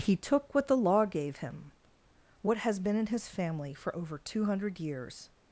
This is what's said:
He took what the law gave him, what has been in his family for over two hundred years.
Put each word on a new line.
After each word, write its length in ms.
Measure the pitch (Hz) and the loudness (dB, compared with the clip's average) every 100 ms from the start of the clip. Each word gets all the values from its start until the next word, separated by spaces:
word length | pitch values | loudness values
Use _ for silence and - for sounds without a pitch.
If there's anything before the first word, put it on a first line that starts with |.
He 140 | - | 4
took 400 | 190 - 285 285 | 2 4 2 4
what 120 | 277 277 | 0 4
the 100 | 262 | 4
law 280 | 190 202 | 6 6
gave 320 | 208 175 147 139 | 4 0 -4 -6
him, 360 | - 151 147 _ _ _ _ _ _ _ | -10 -10 -16 _ _ _ _ _ _ _
what 160 | 202 220 | 0 2
has 220 | 233 202 | 2 0
been 160 | 196 | 0
in 120 | 214 214 | 0 0
his 200 | 226 - | -2 -4
family 480 | - 170 160 143 | -4 -2 -2 -6
for 220 | 147 - - | -6 -6 -4
over 240 | 165 151 | -6 -8
two 240 | - 214 | -6 -2
hundred 340 | 208 196 208 175 | 0 0 -2 -4
years. 520 | 156 135 123 - - _ _ | -6 -6 -8 -14 -20 _ _